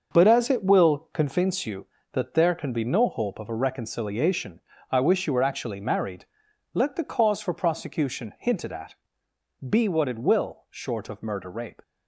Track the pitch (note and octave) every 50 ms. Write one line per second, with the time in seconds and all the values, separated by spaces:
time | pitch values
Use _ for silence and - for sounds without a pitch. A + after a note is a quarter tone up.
0 | _ _ - E3+ F#3 G#3 A#3 A#3+ A#3+ - C4+ G#3+ F#3+ F#3 G3+ F#3+ F3 D#3+ D3+ C#3+
1 | - _ _ - D3+ C3+ - F3+ F3+ F#3+ F3+ - - A2+ G2 F#2+ G2 _ _ _
2 | _ _ - C3 B2 - _ D#3+ E3 F3 E3+ - - C#3 A#2 A#2 A2+ A#2 D3 G3+
3 | B3 G3 - - A2 G2+ - - G#2+ G#2+ A2+ A2 B2+ C3+ - - A#2 - - A#2+
4 | A2 G#2 G2+ A2 C3+ F3+ G3 - - G2 E2 - _ _ - - - _ C3 B2+
5 | C3 D#3 F#3+ F#3 - D#3+ C3 B2 C3 C#3 C#3 - - A#2+ G2+ G2 G2+ A#2+ E3 G3
6 | C3 G2 F2+ F2+ - _ _ _ _ _ _ _ _ _ _ E3+ B3+ D4 - -
7 | D4 - - - A3+ G#3+ G#3 - - - E3 - - E3+ D#3 - - D3+ - -
8 | D3 C3 - - B2 G#2 - _ - A#3+ A#3+ E3 - G#2 F2 D#2 D#2+ - - _
9 | _ _ _ _ _ _ _ _ _ _ _ _ C3+ B2+ G#3 A#3 A#3 G#3 E3+ D#3+
10 | D3 C3 A#2+ A2+ A#2+ D#3+ A3 G3 A#2+ F2 E2 _ _ _ - - - - A#2+ A2
11 | G#2 - G#2+ - - A2 G#2 G2 F2+ F#2 F2+ A#2 A#2+ F#2+ - - _ _ _ _
12 | _